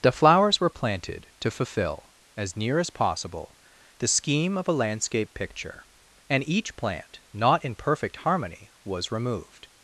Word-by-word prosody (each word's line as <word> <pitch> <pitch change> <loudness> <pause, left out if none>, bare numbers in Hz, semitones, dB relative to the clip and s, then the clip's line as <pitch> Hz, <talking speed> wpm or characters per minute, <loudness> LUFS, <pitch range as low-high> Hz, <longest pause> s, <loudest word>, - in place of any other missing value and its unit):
The 125 - +8
flowers 175 +9 +7
were 175 -2 +3
planted 115 - -5
to - - 0
fulfill, - - -4 0.3
as 100 -4 -6
near 120 +8 0
as 175 - 0
possible, - - -3 0.4
the - - -1
scheme 160 +7 +3
of 185 - -4
a 175 - +3
landscape 110 -3 -1
picture, - - -9 0.4
and 135 0 +2
each 210 +7 -1
plant 105 -7 -7
not 125 +10 +4
in 120 -7 -5
perfect 100 - -2
harmony - - -2
was 95 +2 -5
removed. 115 -2 -6
125 Hz, 155 wpm, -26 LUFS, 110-165 Hz, 0.4 s, The